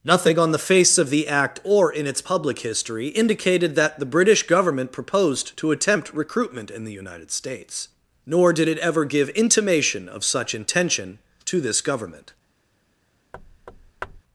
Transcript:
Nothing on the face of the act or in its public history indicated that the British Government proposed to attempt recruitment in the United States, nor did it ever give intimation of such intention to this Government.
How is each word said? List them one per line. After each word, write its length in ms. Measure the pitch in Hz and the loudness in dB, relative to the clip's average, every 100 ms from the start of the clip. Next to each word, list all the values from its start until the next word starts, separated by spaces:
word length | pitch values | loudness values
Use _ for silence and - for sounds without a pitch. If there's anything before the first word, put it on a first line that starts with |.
Nothing 360 | 147 175 165 160 | 2 2 4 2
on 120 | 165 | 2
the 60 | 160 | 0
face 400 | - 190 175 - | 2 4 6 4
of 140 | 143 | 2
the 160 | 147 147 | 0 0
act 320 | 143 135 - | 0 0 -4
or 280 | 185 208 165 | 0 2 4
in 160 | 147 143 | 0 -4
its 160 | 131 | -6
public 400 | - 185 147 117 | -4 -2 -2 -4
history 480 | 120 104 - 110 135 | -6 -6 -6 -8 -4
indicated 680 | 185 226 214 190 180 170 | 0 0 2 2 2 2
that 240 | 143 151 - | 2 0 0
the 60 | |
British 380 | 135 151 190 196 | 0 4 6 4
Government 480 | - 170 180 135 127 | 4 2 2 0 -4
proposed 680 | - 120 196 180 127 - - | -8 -2 2 2 0 -6 -6
to 140 | 156 | -2
attempt 420 | 143 - 208 - | 0 2 0 -2
recruitment 560 | 151 151 233 226 123 104 | -8 -4 -2 -4 -6 -12
in 160 | 107 | -12
the 80 | 110 | -12
United 380 | 101 95 85 80 | -12 -14 -16 -10
States, 580 | - 131 127 - - - _ _ _ | -10 -8 -12 -12 -14 -14 _ _ _
nor 300 | - 165 175 | -2 4 4
did 140 | 160 160 | 4 2
it 100 | 156 | 2
ever 280 | 170 160 | 0 0
give 240 | 143 147 139 | 0 0 0
intimation 800 | 208 226 220 202 165 123 101 90 | 2 2 2 2 2 0 -4 -12
of 160 | 104 | -8
such 300 | - 131 117 | -4 -4 -4
intention 640 | 113 107 175 180 - 92 104 _ _ | -6 -2 -2 0 -4 -6 -16 _ _
to 160 | - 180 | -6 -4
this 200 | 127 104 | -2 -4
Government. 520 | - 135 95 76 - _ _ _ _ _ _ _ _ _ _ - - _ - - - _ - - _ | -4 -6 -8 -16 -20 _ _ _ _ _ _ _ _ _ _ -20 -20 _ -20 -20 -20 _ -16 -16 _